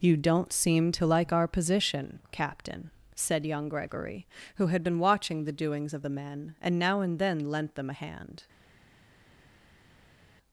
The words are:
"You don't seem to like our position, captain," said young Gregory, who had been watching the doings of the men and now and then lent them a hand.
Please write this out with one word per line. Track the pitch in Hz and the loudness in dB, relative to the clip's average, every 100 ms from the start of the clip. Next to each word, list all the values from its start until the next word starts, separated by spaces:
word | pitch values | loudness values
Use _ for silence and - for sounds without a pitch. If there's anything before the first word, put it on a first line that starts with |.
"You | 175 160 | 6 6
don't | 160 165 185 | 6 4 2
seem | - 180 165 165 | 0 4 4 4
to | 165 | 2
like | 160 165 170 | 4 4 4
our | 170 170 | 2 2
position, | 190 165 196 - 143 135 - - | 0 2 2 2 -2 -8 -14 -16
captain," | - 147 - - - 165 - - | -4 -4 -4 -10 -10 -14 -20 -20
said | - - 160 | -6 -2 0
young | 156 147 147 | 0 -4 -4
Gregory, | 151 - - - 190 - - - | -6 -6 -8 -8 -10 -14 -20 -18
who | - 185 | -2 2
had | 175 | 2
been | 170 170 | 0 2
watching | 185 208 - 160 | 4 2 0 -4
the | 151 | -4
doings | 147 156 147 147 | -2 -2 -2 -4
of | 147 | -6
the | 143 | -6
men | 139 143 143 151 156 | -6 -8 -10 -12 -6
and | - 175 | 0 2
now | 175 202 | 2 2
and | 190 165 | 0 0
then | 196 160 147 | 0 0 -2
lent | 151 151 | -2 -4
them | - 135 | -6 -8
a | |
hand. | 135 151 - - - - _ _ - - - - - - - - - - - - - - _ - _ _ | -8 -12 -12 -14 -18 -20 _ _ -20 -20 -20 -20 -20 -20 -20 -20 -20 -20 -20 -20 -20 -20 _ -20 _ _